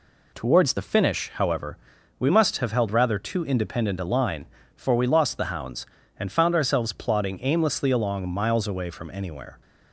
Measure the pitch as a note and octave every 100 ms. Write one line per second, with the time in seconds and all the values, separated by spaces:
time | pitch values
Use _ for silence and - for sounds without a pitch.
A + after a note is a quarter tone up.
0 | _ _ _ - A#2 E3 D3 - - A3
1 | C#3 F2 - - F#2+ D#2+ D2+ - - -
2 | _ _ C3 G3 G#3 - A#2 A#2 A2 A2
3 | B2 G#2 - F#3 D3 B2+ G#2 B2 A2 F2+
4 | F2 B2+ A2+ D#2 - - _ _ - A#2+
5 | B2 D#3 D3 - F2 E2+ C2 A#1+ - _
6 | _ _ G2 - E3+ E3+ C#3 C3+ A2+ -
7 | - G#2+ G2 F#2+ C3 E3 D#3 - C3+ B2+
8 | G#2 G2 F#2 F2+ A2 A#2 G#2 F#2 F2 -
9 | E2 G2 F#2 D2 G#1 - _ _ _